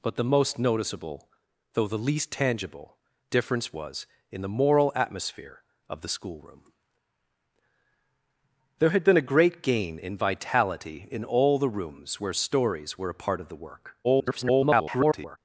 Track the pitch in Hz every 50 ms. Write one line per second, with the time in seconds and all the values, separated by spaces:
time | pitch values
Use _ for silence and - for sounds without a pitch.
0 | - 120 - - 117 123 143 139 139 - - 120 120 127 113 113 104 - - 76
1 | 80 80 73 69 _ _ _ _ _ _ _ _ _ _ _ 117 110 101 107 107
2 | 113 139 151 147 - _ - - 143 131 117 107 95 - - 73 76 - _ _
3 | _ _ _ _ _ _ - 123 117 - 127 120 113 - - 80 76 73 69 -
4 | - _ _ _ _ _ - 95 98 95 104 117 139 143 147 147 143 143 - 127
5 | 113 - 101 92 - - - - 71 67 - - _ _ _ _ _ _ - 80
6 | - - - - - 95 82 76 71 - - 73 73 _ _ _ _ _ _ _
7 | _ _ _ _ _ _ _ _ _ _ _ _ _ _ _ _ _ _ _ _
8 | _ _ _ _ _ _ _ _ _ _ _ _ _ _ _ _ 156 160 175 196
9 | 160 190 185 165 139 127 135 151 170 175 175 - - 135 123 113 98 85 80 80
10 | 90 90 104 92 110 98 95 - - - - 123 110 95 87 80 - 80 78 78
11 | 98 - - 113 110 - 120 123 135 143 143 135 139 127 104 101 90 78 71 71
12 | 71 - - - 101 98 87 - - - - 139 123 110 90 76 76 78 - -
13 | 95 90 85 - - 101 95 85 85 - 85 73 80 73 67 - _ - - _
14 | _ 123 131 135 135 127 - - 127 123 127 135 135 147 131 113 90 73 - 123
15 | 143 151 151 - - - - _